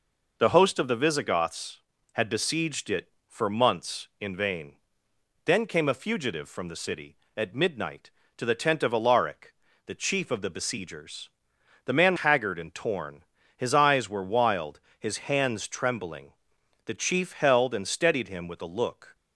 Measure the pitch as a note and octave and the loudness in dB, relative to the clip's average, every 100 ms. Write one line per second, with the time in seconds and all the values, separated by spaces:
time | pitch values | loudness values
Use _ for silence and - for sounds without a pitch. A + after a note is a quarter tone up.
0 | _ _ _ _ A2+ E3 F#3+ - C3+ A#2 | _ _ _ _ 6 8 6 2 -2 0
1 | D#3 D3 G2+ F2 E2 - - - _ _ | 0 0 0 0 0 -4 -12 -16 _ _
2 | _ - G#2+ A2 - D#3+ E3 C3+ - F#2 | _ -4 -2 -2 -2 -2 -4 -6 -6 -6
3 | - _ _ - G#2+ A2 B2 F2 - - | -6 _ _ -4 -2 4 2 2 -8 -10
4 | - _ G#2 F2+ G2+ F2 D2 _ _ _ | -12 _ -8 -2 -2 -4 -10 _ _ _
5 | _ _ _ _ - F#3+ A#3 F3 D3 B2+ | _ _ _ _ 0 2 2 0 0 -2
6 | G#3 A3+ C3 D#2+ D2 - F2 D#2+ - D#2+ | -4 -4 -4 -6 -10 -10 -10 -8 -6 -8
7 | D2 _ _ - G#2+ A#2+ F3+ B2+ E2+ C#2+ | -10 _ _ -8 -6 -2 -2 -2 -8 -8
8 | - _ _ - A#2 A2+ D#3+ D#3+ B2+ A2+ | -20 _ _ -6 -2 0 0 0 0 2
9 | A#2 A#2+ D#2+ - - _ _ _ - F#2 | 4 4 2 -6 -20 _ _ _ -16 -8
10 | - G3 E3+ A#2 F#2+ F2 - A2+ F2 D#2 | -4 -4 -2 -4 -4 -6 -6 -6 -10 -14
11 | D2 - - _ _ _ _ _ - C3+ | -14 -16 -16 _ _ _ _ _ -2 4
12 | F#3 F3 D3+ D3 G#2+ F2 D#2+ - A#2+ F#2+ | 4 4 2 2 2 -6 -10 -6 -4 -4
13 | D2 C#2+ _ _ _ _ B2+ D3 D3 C#3 | -6 -12 _ _ _ _ 2 6 6 4
14 | G#2+ G#2 F#2+ A#2 A#2 F#2+ D2+ - _ _ | 2 -6 0 2 2 2 -4 -10 _ _
15 | A2 - - C#3 C3+ G#2+ - - B2+ A#2 | -8 -6 -2 0 0 -2 -8 -4 -2 -2
16 | F2+ D2+ C#2 _ _ _ _ _ - G#2+ | -8 -12 -16 _ _ _ _ _ -10 -6
17 | - F3+ F3+ - D3 B2 B2+ A2+ F#2+ - | -2 -2 -2 2 4 6 4 -2 -4 0
18 | E3 D3 F#2+ F2+ E2+ E2+ F2 F#2+ G#2 - | 2 2 -4 -8 -10 -10 -8 -4 -4 -4
19 | - _ _ | -20 _ _